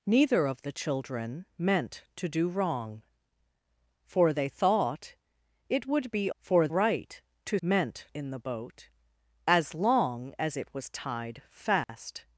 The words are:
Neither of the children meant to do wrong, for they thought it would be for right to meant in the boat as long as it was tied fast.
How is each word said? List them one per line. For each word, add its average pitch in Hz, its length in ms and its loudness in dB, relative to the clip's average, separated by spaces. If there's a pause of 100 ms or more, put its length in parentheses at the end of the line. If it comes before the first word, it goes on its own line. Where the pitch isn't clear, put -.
Neither 226 420 4
of 135 160 -4
the 143 80 -6
children 131 720 -4 (140)
meant 175 440 0 (120)
to - 120 -6
do 160 220 0
wrong, 131 540 -4 (1000)
for 170 300 4
they 139 160 0
thought 180 680 0 (540)
it 262 160 0
would 262 240 -2
be 202 280 -2
for 170 300 4
right 185 540 -2 (240)
to 208 160 0
meant 175 520 0
in 143 160 -6
the 131 100 -8
boat 120 480 -8 (580)
as 175 280 2
long 156 640 0
as 156 180 -2
it - 160 -6
was 135 160 -8
tied 117 600 -8
fast. - 760 -4 (140)